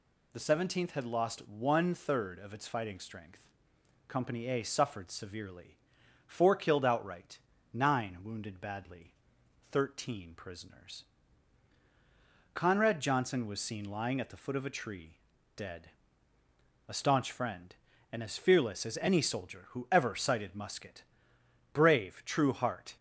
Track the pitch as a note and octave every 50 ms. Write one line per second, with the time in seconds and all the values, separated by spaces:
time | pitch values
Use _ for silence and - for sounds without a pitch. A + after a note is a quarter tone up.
0 | _ _ _ _ _ _ _ A#2 - - D3+ D#3 F#3 F3 - F3+ F3+ - - D3
1 | B2 A#2 A#2 A#2 A2+ A2 - - - - G#2 G#2 A#2 C#3 D3+ D#3+ F3 F3+ F3 -
2 | - - C#3+ B2 G#2 F#2 F2+ E2+ G2+ G2+ G2+ G2+ - - - A#2 A2+ G#2+ G2 F2+
3 | - - - F#2 E2 D#2 - - - _ _ _ _ _ _ _ _ _ _ _
4 | _ - - C3 B2 A#2+ A#2+ A#2 A#2 B2+ B2+ A#2+ G#2+ - - - C#3+ - - G#2
5 | F2+ - - - A2+ G2+ G2 A2 G#2+ F#2+ F2+ F2+ E2 - - _ _ _ _ _
6 | _ _ _ _ _ _ - - E3+ F#3+ G3 F#3+ - E3 D3+ C#3+ C3 B2+ A#2+ A2
7 | F#2+ G2 F2 F2 - _ - - _ _ _ _ _ _ - A2+ C3 D3 C#3+ B2+
8 | A2 F#2+ F2+ F2 F#2+ A2 A2+ A2 G#2 A2 F#2+ F2+ G#2+ G#2 G2+ G2+ F#2 F2+ F2+ F2
9 | E2 - _ _ _ _ _ _ _ _ _ _ _ _ - C#3+ C#3 C3+ - -
10 | - - A#2 G2+ F2+ E2 E2 - - F#2+ F2+ F2 F#2 F2+ - - - - - -
11 | - _ _ _ _ _ _ _ _ _ _ _ _ _ _ _ _ _ _ _
12 | _ _ _ _ _ _ _ _ _ _ _ - E3 F3+ F#3+ G3+ A3 A3 G3+ D3+
13 | B2+ C#3+ C3+ B2+ B2+ - - B2+ A#2 G#2 G2+ G2 - - A#2 G#2 G#2 G2+ G2+ G#2+
14 | A2+ A#2+ C3+ C3 A2+ - - - - - C3+ C#3 C3 C#3 - - - A2+ G2+ F2+
15 | D#2+ D#2+ F2 _ _ _ _ _ _ _ _ - G#2 F#2+ E2+ E2 E2 - _ _
16 | _ _ _ _ _ _ _ _ _ _ _ _ _ _ _ _ _ - A2+ -
17 | - D3 C#3 C3 - - - - B2+ A#2 G2 F2 F2 F2+ - _ _ _ _ _
18 | _ _ - A#2 A#2 G#2+ - - - F#3 F#3 F3 B2+ A2 F#2 - - A2+ A2 -
19 | E3 F#3 G3 D#3+ B2+ - - G#2+ F2+ - - F#2 F#2 - - B2+ B2 - F3+ F3+
20 | - A2+ F#2 - - - B2+ A2 G#2 F#2 E2+ G2+ G2+ F#2+ - - - F#2+ _ -
21 | - _ _ _ _ _ _ _ _ _ _ _ _ _ _ C#3+ D#3 E3 D#3 A#2+
22 | G2 F2+ - - - - - E3 D3+ C3+ A#2+ - B2+ A2+ F#2 F2 - - - _